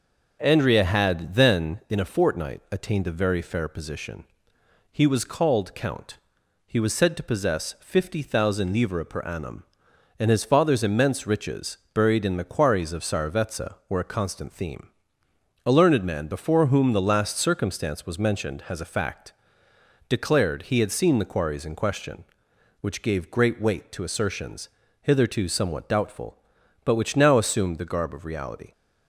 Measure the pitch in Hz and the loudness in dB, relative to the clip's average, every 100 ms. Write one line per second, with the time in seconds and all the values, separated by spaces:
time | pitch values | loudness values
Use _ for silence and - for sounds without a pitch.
0 | _ _ _ _ 143 156 135 110 90 104 | _ _ _ _ 2 4 6 4 4 2
1 | 98 85 80 98 131 90 80 92 _ 101 | 2 0 -2 4 4 4 0 -6 _ -2
2 | 95 - 170 85 73 58 _ 98 - 101 | -2 2 0 0 -8 -8 _ -10 -2 -2
3 | 87 82 95 90 82 87 80 - 76 71 | -2 -2 0 0 -4 -6 -6 -8 -10 -10
4 | - 50 - _ _ _ _ _ _ - | -12 -14 -20 _ _ _ _ _ _ 2
5 | 147 131 - - 165 117 92 - 101 64 | 2 2 -4 -2 2 2 -2 -8 -8 -8
6 | - - _ _ _ _ _ 120 110 - | -14 -20 _ _ _ _ _ -2 0 2
7 | 175 160 - 110 95 78 - - - 185 | 0 0 -6 -2 -2 -2 -6 -14 -2 -2
8 | - 165 135 113 107 101 92 107 113 87 | -2 -10 -2 0 2 0 0 0 0 -2
9 | 76 - - 82 65 55 - _ _ _ | -6 -8 -6 -8 -10 -14 -18 _ _ _
10 | _ _ 113 110 - 139 156 127 107 107 | _ _ 2 2 4 4 4 2 2 2
11 | 139 123 101 104 - 52 - - _ - | 2 0 -2 -2 -2 -8 -10 -14 _ 0
12 | 110 110 98 90 85 - 143 98 80 82 | 2 2 0 -4 -4 2 4 4 -2 -8
13 | - 90 78 104 110 - - - _ 92 | -4 -4 -2 -2 -2 -6 -10 -12 _ -4
14 | 87 - 95 - 73 - 87 62 - _ | -4 -4 -4 -6 -12 -8 -8 -8 -16 _
15 | _ _ _ _ _ _ - 139 180 135 | _ _ _ _ _ _ 2 6 6 4
16 | 92 76 78 92 - 160 147 139 131 104 | 0 -6 -6 -6 0 2 4 4 4 2
17 | 95 104 101 - - 175 104 - 80 76 | 2 2 0 -2 -2 0 -2 -4 -6 -6
18 | - 82 107 101 76 69 - 87 82 - | -10 -2 -2 -2 -6 -10 -10 -10 -6 -4
19 | 76 - - _ _ _ _ _ _ _ | -6 -8 -20 _ _ _ _ _ _ _
20 | _ 123 - 151 95 73 - 123 104 - | _ -4 2 2 2 -2 -2 0 0 2
21 | 185 123 95 98 82 73 78 76 104 - | 2 2 0 -2 -4 -4 -8 -4 -4 -4
22 | - 95 - _ _ _ _ _ 104 - | -12 -16 -20 _ _ _ _ _ -8 -4
23 | 117 98 80 120 120 - 107 90 - - | -2 -2 -2 2 2 2 -2 -2 -8 -10
24 | 87 - 101 - 60 53 - _ _ _ | -8 -2 -2 -4 -12 -12 -18 _ _ _
25 | - 135 120 - 90 - 95 73 - 107 | 0 2 2 0 -2 -2 -2 -4 -2 -2
26 | 98 - 55 _ _ _ _ _ - 113 | -2 -8 -14 _ _ _ _ _ -2 0
27 | 110 139 147 131 - 110 92 82 87 87 | 0 4 6 6 4 0 0 -2 -4 -4
28 | 80 71 80 78 65 57 - _ _ _ | -4 -8 -10 -10 -10 -12 -18 _ _ _